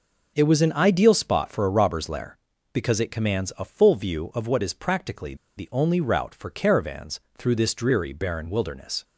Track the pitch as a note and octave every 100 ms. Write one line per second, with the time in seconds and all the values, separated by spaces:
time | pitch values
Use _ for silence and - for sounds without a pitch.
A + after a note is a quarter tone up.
0 | _ _ _ - D3+ D#3 D#3+ D3 F#3+ F3
1 | A3+ - - E2+ - - G2 G#2 G2 E2
2 | D2+ D2 - - _ _ _ B2 - A2
3 | A2+ - G#2+ F#2+ F#2 - F#2+ _ G#3 B2+
4 | G2 D#2 D#2+ B2 A2+ B2+ F#2+ - - F#3
5 | - G#2+ C#2+ C2+ _ - - B2 D#3+ F3
6 | C3 E2+ B1 - - - G3+ E3 D2+ C#2+
7 | D2+ - _ - B2+ A#2 A2+ - A#2+ A#2
8 | D2+ D2 F#2 E2 D#2+ G#2 E2+ C2+ - -
9 | -